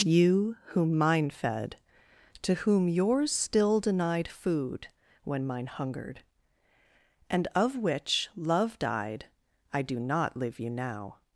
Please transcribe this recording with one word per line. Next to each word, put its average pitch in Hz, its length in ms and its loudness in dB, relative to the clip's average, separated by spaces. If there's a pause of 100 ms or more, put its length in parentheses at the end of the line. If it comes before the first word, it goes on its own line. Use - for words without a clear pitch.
You, 180 540 4 (100)
whom 165 300 2
mine 156 320 4
fed; 110 460 -4 (680)
to 185 140 2
whom 190 340 2
yours 233 420 2
still 214 480 2
denied 170 480 0
Food 147 600 -4 (360)
when 139 220 -4
mine 127 220 -6
hungered; 131 560 -8 (1040)
and 180 240 0
of 254 240 2
which 165 580 -2
love 175 440 0
died 110 460 -4 (460)
I 143 100 -2
do 127 180 -4
not 139 360 -2
live 123 240 -6
you 113 100 -6
now. 120 480 -8 (180)